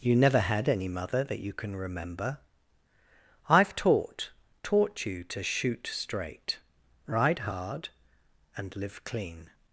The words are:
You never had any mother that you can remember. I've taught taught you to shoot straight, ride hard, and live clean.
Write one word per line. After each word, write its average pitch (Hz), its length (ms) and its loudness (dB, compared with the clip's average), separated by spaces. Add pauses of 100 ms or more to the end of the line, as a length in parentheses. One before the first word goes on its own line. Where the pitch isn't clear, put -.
You 120 140 4
never 131 240 6
had 107 280 0
any 98 200 2
mother 92 360 -2
that 135 160 -6
you 101 140 -6
can 98 240 -8
remember. 92 600 -6 (1120)
I've 180 260 6
taught - 540 2 (320)
taught - 420 2
you 90 200 -6
to - 180 -8
shoot - 480 -4
straight, - 680 -6 (480)
ride 135 340 2
hard, 101 480 -6 (680)
and 98 200 -8
live 98 260 -8
clean. 82 480 -8 (220)